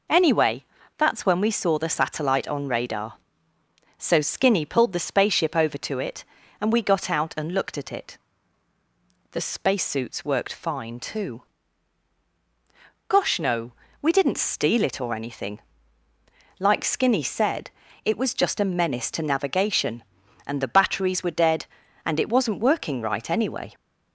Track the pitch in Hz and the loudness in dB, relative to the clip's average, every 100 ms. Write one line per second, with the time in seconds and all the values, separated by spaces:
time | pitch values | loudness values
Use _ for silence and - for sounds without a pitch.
0 | - 320 349 170 120 120 _ _ - - | 4 4 6 6 4 0 _ _ -20 0
1 | 302 - - 175 214 208 175 156 165 - | 0 2 0 2 2 0 0 0 0 -2
2 | 135 - 143 135 - 143 143 120 120 110 | -2 -2 0 0 0 -4 -2 -2 -2 -4
3 | 110 - _ _ _ _ _ _ _ _ | -6 -12 _ _ _ _ _ _ _ _
4 | - 160 147 - 254 196 147 226 233 175 | 0 2 2 2 2 2 2 2 2 0
5 | - - 202 - 156 170 156 147 - 131 | 0 2 2 2 0 2 0 -2 -6 -4
6 | 143 - - _ _ _ 214 233 202 196 | -6 -8 -20 _ _ _ 0 0 2 0
7 | - 160 160 - 151 185 - - - 110 | 2 -2 -2 -4 -2 -2 -4 -8 -8 -10
8 | - - _ _ _ _ _ _ _ _ | -12 -20 _ _ _ _ _ _ _ _
9 | _ _ _ - - - 190 196 - 143 | _ _ _ -8 -8 -2 0 0 -2 -4
10 | 123 - 147 131 - - 170 143 117 120 | -4 -6 -2 -2 -2 -8 -6 -6 -6 -10
11 | - 220 180 120 _ _ _ _ _ _ | -8 -6 -6 -8 _ _ _ _ _ _
12 | _ _ _ _ _ _ _ _ - _ | _ _ _ _ _ _ _ _ -20 _
13 | _ 392 - - 147 117 117 _ _ _ | _ 2 2 -2 0 0 -4 _ _ _
14 | 302 359 320 - - - 151 233 147 - | 2 4 4 0 -4 0 2 2 0 -2
15 | 123 110 113 - 104 104 _ _ _ _ | -4 -4 -6 -8 -8 -8 _ _ _ _
16 | _ _ _ _ _ _ 190 - - - | _ _ _ _ _ _ 0 0 -2 0
17 | 254 196 131 - 208 117 - _ _ - | 2 2 -2 -2 -2 -2 -10 _ _ -6
18 | - 214 254 - 170 - 196 175 170 123 | -2 0 -2 0 -2 0 0 0 0 -2
19 | - - 156 139 139 185 208 - 123 117 | -4 -4 0 0 0 0 0 0 -2 -6
20 | _ _ _ _ - 143 123 190 190 - | _ _ _ _ -6 -4 4 4 4 0
21 | 185 185 180 160 165 160 - _ _ _ | -2 0 -4 2 2 2 -4 _ _ _
22 | - 156 - 240 240 190 233 320 - 131 | -2 -2 2 2 0 0 0 0 -2 -4
23 | 110 104 - 190 202 104 101 - _ _ | -2 -4 -2 -2 -2 -4 -10 -14 _ _
24 | _ | _